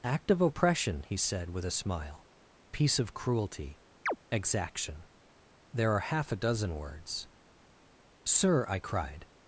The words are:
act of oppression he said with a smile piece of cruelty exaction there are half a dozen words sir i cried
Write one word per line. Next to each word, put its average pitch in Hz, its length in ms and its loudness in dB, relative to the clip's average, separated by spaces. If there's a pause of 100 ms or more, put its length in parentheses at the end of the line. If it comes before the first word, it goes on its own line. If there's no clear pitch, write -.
act 127 280 0
of 180 100 6
oppression 151 680 2
he 101 100 -2
said 87 340 -2
with 90 140 -4
a 90 60 -2
smile 78 560 -4 (460)
piece - 280 2
of 113 140 -4
cruelty 101 640 -2 (540)
exaction 92 680 -4 (720)
there 110 200 2
are 101 180 0
half 151 220 0
a 98 80 -4
dozen 107 340 0
words 76 540 -10 (960)
sir 170 440 6
i 95 120 0
cried 78 460 -4 (200)